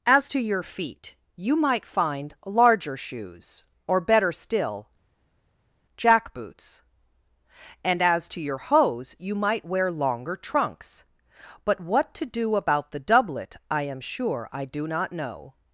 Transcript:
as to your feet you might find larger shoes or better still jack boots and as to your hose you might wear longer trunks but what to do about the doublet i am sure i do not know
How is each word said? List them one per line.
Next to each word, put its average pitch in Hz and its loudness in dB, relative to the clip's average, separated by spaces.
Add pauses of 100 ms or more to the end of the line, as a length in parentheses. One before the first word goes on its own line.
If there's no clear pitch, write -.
as 269 6
to 277 0
your 208 -2
feet - -10 (180)
you 233 0
might 277 2
find 147 -2 (120)
larger 208 4
shoes 95 -12 (220)
or 185 2
better 196 4
still 117 -4 (1080)
jack 226 4
boots - -12 (1000)
and 180 0
as 170 4
to 175 -8
your 143 -4
hose 165 2
you 196 -4
might 208 -2
wear 185 0
longer 139 -2
trunks - -4 (580)
but 208 0
what 196 0
to 320 -6
do 226 -2
about 147 0
the 147 -8
doublet 185 2 (140)
i 147 0
am 139 -6
sure 139 -4
i 139 -6
do 147 -6
not 160 -2
know 135 -8 (200)